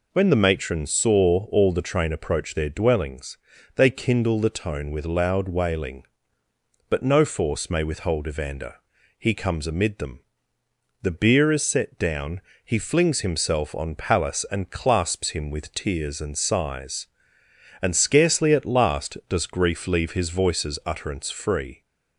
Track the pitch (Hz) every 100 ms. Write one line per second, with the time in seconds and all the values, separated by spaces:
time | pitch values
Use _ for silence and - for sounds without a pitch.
0 | _ 175 196 123 95 98 - 82 76 -
1 | 117 104 90 90 107 104 98 87 - 95
2 | 82 78 - 82 - - 76 71 113 117
3 | 71 64 - - _ - _ - 135 135
4 | - 123 113 110 110 - 87 73 73 76
5 | 78 85 90 95 95 87 87 80 67 67
6 | _ _ _ _ _ _ _ _ _ -
7 | 131 143 151 - 80 71 - 80 78 78
8 | - 78 76 76 71 69 64 - _ _
9 | _ _ 117 104 98 82 76 80 107 98
10 | 71 64 _ _ _ _ _ _ _ _
11 | 95 85 110 131 151 151 - 135 101 _
12 | 87 73 71 90 _ _ - 113 - 160
13 | 175 139 98 82 - 78 76 - 80 76
14 | - 110 73 - - 98 92 - 131 110
15 | 87 - - 80 76 76 - - 110 85
16 | 73 73 76 71 - 101 76 67 65 -
17 | - _ _ _ _ _ - - 92 87
18 | - 143 165 - 156 147 - 123 107 71
19 | - - _ 87 - 90 87 82 - 87
20 | 80 95 82 85 92 82 76 71 - 82
21 | - 69 - - - 85 65 - _ _
22 | _